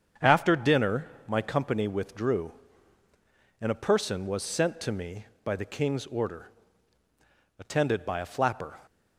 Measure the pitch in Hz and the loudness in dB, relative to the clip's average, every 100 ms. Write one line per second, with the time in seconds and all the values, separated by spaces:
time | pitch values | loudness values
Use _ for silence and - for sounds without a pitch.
0 | _ _ 127 156 - 160 120 147 104 120 | _ _ 6 6 6 4 4 4 4 0
1 | 160 - - 110 - 143 127 107 104 98 | -6 -18 -2 -2 0 -2 0 -2 0 -2
2 | 95 - 120 107 82 - - _ _ _ | -6 -4 -2 -2 -4 -12 -20 _ _ _
3 | _ _ _ _ _ _ 113 110 - 208 | _ _ _ _ _ _ -4 -2 2 2
4 | - 95 98 98 - - 165 - - 101 | 2 -4 -4 -4 -4 0 0 0 -6 -4
5 | 87 107 - _ - 98 101 - 147 139 | -6 -10 -16 _ -6 -6 -6 -2 -2 -2
6 | - 117 107 85 - _ _ _ _ _ | -4 -4 -4 -6 -16 _ _ _ _ _
7 | _ _ _ _ _ - - 151 143 107 | _ _ _ _ _ -20 -4 0 2 0
8 | - 87 90 - 131 113 82 - - _ | -2 -6 -6 0 0 0 -10 -12 -20 _
9 | _ | _